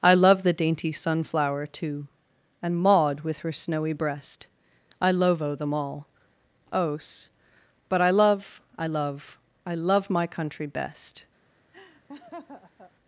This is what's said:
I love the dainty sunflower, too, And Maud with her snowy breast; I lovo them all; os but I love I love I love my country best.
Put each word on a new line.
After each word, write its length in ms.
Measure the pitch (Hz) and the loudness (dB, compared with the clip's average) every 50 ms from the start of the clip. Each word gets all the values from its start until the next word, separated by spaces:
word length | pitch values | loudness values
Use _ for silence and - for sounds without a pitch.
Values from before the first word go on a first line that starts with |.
| - | 8
I 100 | 180 180 | 6 6
love 300 | 185 180 190 196 190 180 | 8 8 6 6 6 4
the 100 | 180 170 | 0 0
dainty 380 | - 160 160 160 156 - 160 | 2 0 0 0 -2 -4 -6
sunflower, 760 | 151 - - 175 160 165 160 - - 160 147 143 143 143 147 | -6 -4 -2 -2 -2 -2 -2 -2 -2 -2 0 0 -2 -4 -8
too, 400 | 147 - - 165 151 147 147 147 - _ _ _ _ _ _ _ _ _ _ | -8 -8 -8 -6 -6 -6 -8 -10 -14 _ _ _ _ _ _ _ _ _ _
And 160 | - 175 175 | -4 -2 -2
Maud 440 | 170 180 196 202 175 156 147 143 147 | 2 4 6 6 6 6 2 0 -2
with 160 | 147 160 156 - | -4 -6 -6 -4
her 120 | - 165 | -6 -6
snowy 420 | 151 - - - 160 156 156 160 156 | -6 -4 -4 -2 -2 -2 -2 -2 -2
breast; 540 | 147 160 151 143 147 - - - - - _ _ _ _ _ _ _ _ _ _ _ | -2 -2 -4 -4 -6 -10 -14 -14 -16 -16 _ _ _ _ _ _ _ _ _ _ _
I 120 | - 185 | 0 2
lovo 440 | 185 180 180 180 175 156 151 147 147 | 2 4 4 2 2 2 -2 -4 -4
them 180 | 139 151 147 147 | -4 -4 -2 -2
all; 340 | 151 143 139 143 147 147 _ _ _ _ _ _ _ _ _ _ _ _ _ | -2 -4 -6 -8 -12 -14 _ _ _ _ _ _ _ _ _ _ _ _ _
os 580 | - 190 175 156 147 151 - - - - - - _ _ _ _ _ _ _ _ _ _ _ _ | -4 -2 -2 -2 -4 -6 -6 -8 -8 -8 -10 -14 _ _ _ _ _ _ _ _ _ _ _ _
but 120 | 196 180 | 0 2
I 80 | 180 180 | 2 4
love 520 | 185 202 208 208 208 196 196 - - - _ _ _ | 4 6 6 4 4 2 -4 -16 -20 -20 _ _ _
I 100 | - 165 | -6 -6
love 520 | 160 156 151 147 143 139 143 - - - _ _ _ _ _ _ | -4 -2 -2 -2 -4 -6 -10 -16 -20 -20 _ _ _ _ _ _
I 100 | 180 170 | -8 -6
love 340 | 165 165 180 196 202 185 - | -4 0 2 2 2 2 0
my 160 | 190 175 170 | 0 0 0
country 380 | 170 - - 156 147 - - 156 | -2 -4 -6 -6 -6 -6 -8 -10
best. 600 | 147 - 143 135 143 151 - - - - - - _ _ _ _ _ _ _ _ _ _ 370 392 370 311 _ _ _ 294 285 719 679 330 339 - _ 285 202 - 185 _ _ 190 180 _ _ _ | -8 -6 -6 -6 -6 -8 -12 -14 -12 -12 -14 -18 _ _ _ _ _ _ _ _ _ _ -20 -20 -20 _ _ _ _ -20 -18 -16 -16 -16 -16 -16 _ -20 -20 -20 -20 _ _ -20 -20 _ _ _